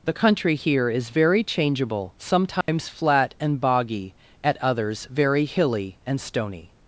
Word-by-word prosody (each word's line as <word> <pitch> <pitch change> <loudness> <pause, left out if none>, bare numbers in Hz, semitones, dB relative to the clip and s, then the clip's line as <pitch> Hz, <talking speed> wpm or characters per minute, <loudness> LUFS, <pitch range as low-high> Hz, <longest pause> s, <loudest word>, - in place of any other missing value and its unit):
The 160 - -1
country 200 -4 +3
here 135 -5 +1
is 120 0 -2
very 160 - +4
changeable, 135 - -2
sometimes 180 -3 0
flat 140 -5 +2
and 150 -2 -1
boggy, 115 -7 -1 0.3
at 145 -2 +2
others, 110 -4 -2
very 145 +1 +2
hilly 115 - -1
and 135 0 -2
stony. 95 -8 -6
135 Hz, 140 wpm, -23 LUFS, 115-160 Hz, 0.3 s, very